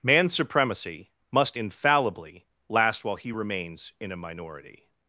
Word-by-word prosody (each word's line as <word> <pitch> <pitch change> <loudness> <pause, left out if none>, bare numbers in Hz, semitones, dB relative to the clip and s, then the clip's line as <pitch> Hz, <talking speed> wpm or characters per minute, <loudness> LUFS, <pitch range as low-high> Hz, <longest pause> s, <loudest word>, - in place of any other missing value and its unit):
Man's 165 +7 +6
supremacy 140 - -1 0.2
must 135 -3 +2
infallibly 135 +7 0 0.2
last 110 0 +3
while 100 - -4
he 120 +5 -10
remains 95 -7 -7
in - - -9
a 90 - -8
minority. 85 -1 -14
110 Hz, 130 wpm, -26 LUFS, 90-140 Hz, 0.2 s, Man's